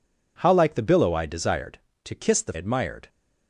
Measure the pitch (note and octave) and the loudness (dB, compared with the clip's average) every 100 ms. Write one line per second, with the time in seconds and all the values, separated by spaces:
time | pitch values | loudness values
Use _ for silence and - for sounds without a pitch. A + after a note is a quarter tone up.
0 | _ _ _ _ E3 F#3 D#3+ - A2+ F3+ | _ _ _ _ 2 4 4 0 2 4
1 | G#2 E2 E2 E2 G#2 E2 - - _ _ | 4 0 -4 -4 -4 -4 -6 -18 _ _
2 | - - - G#3+ - E2 F#2+ B2+ F2+ A1+ | -14 -6 -2 -2 -2 -8 -4 -4 -4 -8
3 | - _ _ _ | -20 _ _ _